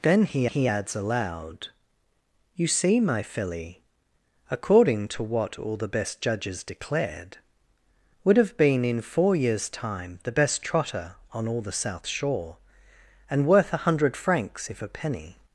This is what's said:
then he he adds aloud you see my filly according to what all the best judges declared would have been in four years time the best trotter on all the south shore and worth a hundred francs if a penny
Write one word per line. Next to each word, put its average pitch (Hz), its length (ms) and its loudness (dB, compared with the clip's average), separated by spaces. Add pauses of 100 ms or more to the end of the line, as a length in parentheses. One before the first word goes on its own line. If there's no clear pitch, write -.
then 185 220 6
he 131 240 0
he 131 240 0
adds 104 280 -2
aloud 98 720 -4 (840)
you 170 120 0
see 208 340 2
my 127 220 2
filly 87 600 -6 (680)
according 135 580 4
to - 140 -6
what 110 360 -2
all 110 200 -4
the 107 100 -4
best - 320 -4
judges 101 420 -4
declared 90 760 -8 (840)
would 202 140 6
have 226 220 4
been 135 260 4
in 120 160 0
four 185 340 2
years 120 360 0
time 90 540 -8
the 117 80 -6
best 147 280 2
trotter 92 540 -4 (180)
on 113 160 -4
all 117 140 -2
the 101 100 -8
south - 340 -6
shore 95 520 -4 (720)
and 143 160 2
worth 185 260 6
a - 140 -2
hundred 151 280 2
francs - 540 -2
if - 140 -10
a 101 60 -8
penny 92 520 -8 (140)